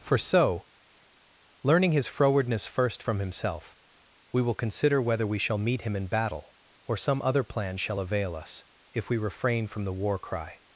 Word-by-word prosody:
For - - +2
so, - - +4 1.0
learning 170 +5 +5
his 145 -4 +3
frowardness 135 -6 +3
first 125 -3 -1
from 115 -4 -1
himself, 95 -2 -2 0.6
we 125 - +2
will 120 -1 +1
consider 135 +5 +2
whether 115 -2 +1
we 105 -1 -2
shall 105 +1 +1
meet 115 +4 -1
him 105 -3 -4
in 95 -1 -3
battle, 110 +3 -3 0.3
or - - -1
some 135 -1 +1
other 130 0 +2
plan 100 -4 -5
shall 100 +1 -2
avail 95 -2 -2
us, 80 - -5 0.3
if - - -4
we 120 - +1
refrain 115 +2 -1
from 105 -1 -7
the 95 - -4
war 100 +1 -1
cry. 85 -3 -9
110 Hz, 180 wpm, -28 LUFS, 100-125 Hz, 1.0 s, learning